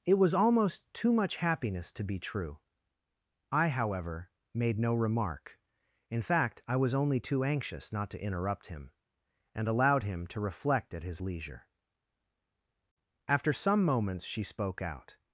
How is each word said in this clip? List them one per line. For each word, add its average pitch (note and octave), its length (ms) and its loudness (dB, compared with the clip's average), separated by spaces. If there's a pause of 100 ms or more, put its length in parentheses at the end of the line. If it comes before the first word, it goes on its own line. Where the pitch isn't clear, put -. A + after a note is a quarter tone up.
It F3+ 100 6
was F#3+ 180 6
almost G#3+ 600 4
too A#3+ 200 2
much G#3+ 240 0
happiness G#2+ 560 -2
to - 100 -6
be G2 140 -2
true. E2+ 420 -6 (920)
I D#3+ 180 2
however F#2 600 -4 (220)
made A#2 260 0
no A#2 140 2
remark. A2 680 -2 (500)
In A2+ 120 -2
fact, C#3+ 460 0
I B2+ 80 -2
was C3 180 2
only C#3 260 2
too C3 240 0
anxious C3+ 500 -4
not G#2 180 -4
to F2 120 -8
interrupt G2 440 -2
him, C#2+ 240 -10 (600)
and A2 140 -2
allowed B2+ 360 4
him F2+ 240 -4
to - 120 -8
reflect G#2 540 -2
at E2 100 -8
his E2+ 180 -8
leisure. E2 480 -8 (1600)
After C#3+ 240 2
some G3+ 320 2
moments G#2 400 2
she - 180 -6
spoke G2 400 -4
out. D#2 360 -8 (160)